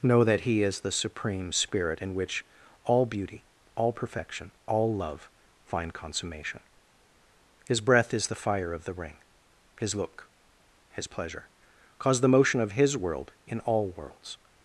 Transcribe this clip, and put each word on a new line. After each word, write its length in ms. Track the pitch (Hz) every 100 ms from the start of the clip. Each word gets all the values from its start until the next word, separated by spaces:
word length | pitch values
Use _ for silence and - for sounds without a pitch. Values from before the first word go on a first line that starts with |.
Know 200 | 131 120
that 180 | 113 104
He 220 | 127 107
is 160 | 101 92
the 120 | 98
Supreme 600 | - - - 113 95 90
Spirit 500 | - - 101 85 80
in 140 | 95
which 300 | 92 92 - - - - -
all 200 | - 123
Beauty, 380 | 123 107 92 - _ _ _
all 180 | - 117
Perfection, 600 | 117 - - - - 87 _ -
all 300 | 110 113 104
Love, 340 | 80 73 - _ _ _ -
find 260 | 87 85
consummation. 720 | - 78 - 87 78 - - _ _ _ _ _ _ _ _ _ _ -
His 120 | 117
breath 340 | 107 123 113
is 140 | 113 -
the 80 | 110
fire 360 | 110 101 85
of 140 | 85 90
the 80 |
Ring; 240 | 90 80 - _ _ _ _ _ -
His 160 | 107 101
look, 320 | 87 - - _ _ _ _ _ _
His 160 | - -
pleasure, 420 | - 85 87 - _ _ _ _ _
cause 220 | 135 131
the 80 | 131
motion 320 | 131 135 127
of 120 | 107
His 240 | 104 143 139
World 360 | 90 73 - - -
in 140 | 113
all 280 | - 110 101 85
worlds. 420 | 69 - - - _ _